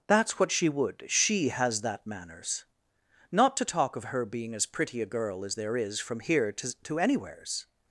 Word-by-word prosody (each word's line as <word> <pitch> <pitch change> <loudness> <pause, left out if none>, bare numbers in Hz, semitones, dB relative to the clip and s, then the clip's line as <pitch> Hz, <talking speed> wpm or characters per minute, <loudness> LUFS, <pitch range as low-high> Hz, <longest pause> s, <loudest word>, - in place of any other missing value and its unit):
That's 215 +2 +5
what 190 - +4
she 170 -3 +4
would; 145 -2 -2
she 200 -11 +5
has 125 -4 +1
that - - -5
manners, 85 -6 -6 0.7
not 260 +8 +6
to 250 - +2
talk 160 - +1
of - - -8
her 125 -2 -2
being 115 -1 -7
as 105 -2 +2
pretty 135 -7 -3
a - - -1
girl 105 -5 -4
as 100 0 -3
there 110 +2 -3
is 105 -3 -2
from 120 -2 -5
here 115 -2 +2
to, 120 +4 -5
to 155 +1 -4
anywheres. 270 +9 -1
125 Hz, 195 wpm, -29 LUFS, 105-170 Hz, 0.7 s, not